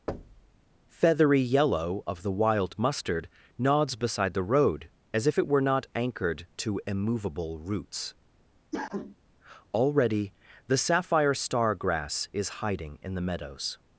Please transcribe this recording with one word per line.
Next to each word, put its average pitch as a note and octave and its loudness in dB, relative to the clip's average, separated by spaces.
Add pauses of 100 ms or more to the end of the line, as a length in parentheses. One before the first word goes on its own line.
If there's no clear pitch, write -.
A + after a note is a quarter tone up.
(880)
Feathery D3 4
yellow G#2+ 2
of F2 -6
the G2 -2
wild G#2 2
mustard G#2+ -2 (300)
nods C#3 2
beside G#2 -2
the F#2+ 0
road G#2 2 (200)
as A2+ 0
if D3+ 2
it E3+ 0
were C#3+ 4
not C3+ 0
anchored F#2+ -2 (100)
to G2+ -2
immovable G2 -2
roots. E2+ -8 (1600)
Already A2+ 2 (360)
the C3+ 2
sapphire D#3+ 2
star A#2 0
grass E2 -2
is - -4
hiding D#2+ -4
in F#2+ -6
the F2+ -2
meadows. C#2+ -6 (180)